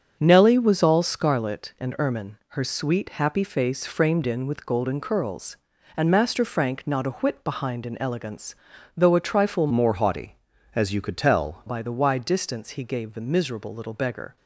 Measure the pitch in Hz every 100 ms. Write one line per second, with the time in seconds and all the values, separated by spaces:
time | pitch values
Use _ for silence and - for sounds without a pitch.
0 | _ _ 156 180 214 247 226 190 160 160
1 | 175 - 156 131 107 104 - _ 127 -
2 | 143 117 98 107 _ - - - 151 180
3 | - - 151 196 196 - 127 131 - -
4 | 160 170 127 117 131 147 - 120 127 139
5 | - 214 117 87 - - _ _ _ -
6 | 165 190 240 - 233 - 131 131 - 139
7 | 131 - 269 - - - 131 120 120 117
8 | 131 120 110 104 - - _ - - -
9 | 175 175 - 208 202 - 147 120 117 107
10 | 104 82 58 _ _ _ _ 117 101 101
11 | 101 87 143 98 76 - - 117 113 120
12 | 139 131 117 185 - 117 - - 123 123
13 | 110 110 117 175 139 113 107 110 110 110
14 | 127 117 - _